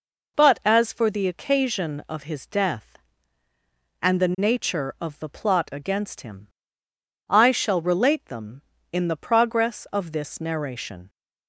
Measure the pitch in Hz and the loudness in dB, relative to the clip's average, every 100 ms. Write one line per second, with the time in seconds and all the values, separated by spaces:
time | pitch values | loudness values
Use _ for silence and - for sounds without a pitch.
0 | _ _ _ - 294 226 208 226 233 - | _ _ _ 6 6 6 4 4 2 0
1 | 220 202 185 - - 277 262 - 160 147 | 0 2 -2 -4 0 0 2 -2 -4 -6
2 | - 156 151 147 - 202 190 117 _ - | -6 -8 -6 -8 -4 0 0 -2 _ -20
3 | _ _ _ _ _ _ _ _ _ _ | _ _ _ _ _ _ _ _ _ _
4 | 180 185 175 180 202 240 - 165 135 - | 0 2 2 2 0 0 -2 -4 -6 -6
5 | 165 - 156 - 214 185 - 143 143 196 | -10 -8 -12 -4 0 0 0 -8 -4 -4
6 | 202 - 117 98 104 _ _ _ _ _ | -4 -10 -12 -14 -18 _ _ _ _ _
7 | _ _ - 208 247 247 - 185 165 180 | _ _ 2 6 6 4 0 0 2 2
8 | 254 311 _ 120 107 131 _ _ _ 175 | 2 0 _ -10 -10 -14 _ _ _ -4
9 | 175 165 - 226 233 226 226 - - 202 | -2 -4 2 2 2 0 -2 -4 -6 -6
10 | 170 151 147 - 165 160 143 123 - 92 | -4 -6 -6 -6 -4 -4 -4 -8 -10 -12
11 | 90 _ _ _ | -16 _ _ _